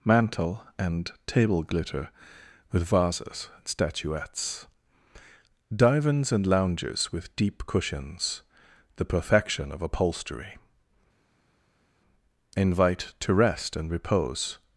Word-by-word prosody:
Mantel 110 Hz, -3 st, +3 dB
and 85 Hz, -2 st, -2 dB, 0.2 s
table 105 Hz, -10 st, +3 dB
glitter 85 Hz, 0 st, -4 dB, 0.6 s
with 90 Hz, -2 st, +1 dB
vases 90 Hz, -1 st, 0 dB
and -, -, -31 dB
statuettes. 75 Hz, 0 st, -3 dB, 1.1 s
Divans 140 Hz, +3 st, +5 dB
and 100 Hz, -4 st, +2 dB
lounges 95 Hz, -3 st, +1 dB
with 85 Hz, +3 st, -9 dB
deep 100 Hz, -2 st, -2 dB
cushions, 70 Hz, +5 st, -2 dB, 0.5 s
the -, -, -3 dB
perfection 70 Hz, -, +2 dB
of 70 Hz, -, -11 dB
upholstery, -, -, -3 dB, 2.0 s
invite 90 Hz, -2 st, +3 dB
to -, -, +2 dB
rest -, -, +3 dB
and 80 Hz, +1 st, -5 dB
repose. 85 Hz, 0 st, -1 dB
90 Hz, 95 wpm, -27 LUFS, 85-110 Hz, 2.0 s, Divans